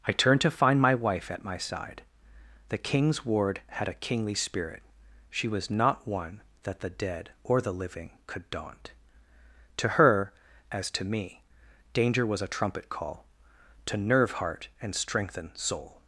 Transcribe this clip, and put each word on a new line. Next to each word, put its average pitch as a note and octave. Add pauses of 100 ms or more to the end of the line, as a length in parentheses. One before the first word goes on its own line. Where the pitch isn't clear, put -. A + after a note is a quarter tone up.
I -
turned C3
to D#3+
find C#3
my C3
wife G#2+
at -
my F#2
side. - (680)
The A2
King's D3
ward G#2
had -
a F2+
kingly A2
spirit; - (480)
she -
was G#2+
not A2+
one F#2+ (220)
that -
the F#2
dead F2 (120)
or B2
the G#2
living F2+ (160)
could -
daunt. D2+ (880)
To A#2
her, A2 (380)
as G2
to -
me, G2+ (500)
danger A#2+
was G#2
a F#2+
trumpet -
call - (640)
to -
nerve A2+
heart E2 (120)
and G2
strengthen F#2
soul. - (100)